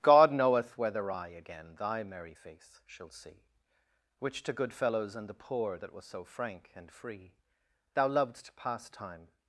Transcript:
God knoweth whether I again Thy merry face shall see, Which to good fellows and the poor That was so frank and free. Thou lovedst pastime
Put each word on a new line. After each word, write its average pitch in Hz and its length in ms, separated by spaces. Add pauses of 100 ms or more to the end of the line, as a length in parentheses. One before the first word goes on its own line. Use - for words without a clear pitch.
God 151 280
knoweth 127 480
whether 104 320
I 90 200
again 82 480
Thy 107 280
merry 87 300
face - 540
shall - 240
see, - 360 (760)
Which 135 240
to 139 100
good 120 200
fellows 113 420
and 104 140
the 104 40
poor 110 440
That 92 160
was 95 120
so 90 200
frank 101 500
and 87 160
free. 104 440 (580)
Thou 135 160
lovedst 139 480
pastime 92 720 (200)